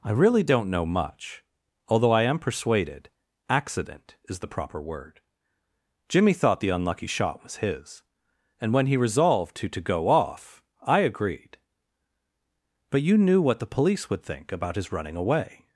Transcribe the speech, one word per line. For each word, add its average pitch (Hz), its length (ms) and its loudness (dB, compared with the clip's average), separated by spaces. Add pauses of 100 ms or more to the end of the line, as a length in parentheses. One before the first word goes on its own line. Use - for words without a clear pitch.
"I - 80 -4
really 196 320 4
don't 120 260 2
know 87 160 0
much, 85 580 -4 (440)
although 113 240 4
I 113 120 4
am 143 160 0
persuaded 98 680 -2 (400)
accident - 680 -4 (140)
is 92 100 -8
the - 80 -10
proper 78 340 -8
word. 76 380 -12 (880)
Jimmy 196 260 4
thought 113 280 0
the 92 160 0
unlucky 87 300 -4
shot - 360 -4
was - 140 -16
his 76 460 -6 (560)
and 110 140 -2
when 135 140 2
he 135 100 0
resolved 120 600 2
to - 120 -6
to - 120 -8
go 85 260 -2
off - 560 -2 (180)
I 170 200 2
agreed." 104 580 -4 (1300)
"But 139 140 0
you 185 120 4
knew 190 280 4
what 127 160 2
the - 140 -8
police 180 360 0
would 95 140 -4
think - 280 -10
about 87 240 -6
his 98 160 -6
running 80 240 -8
away!" 107 600 -4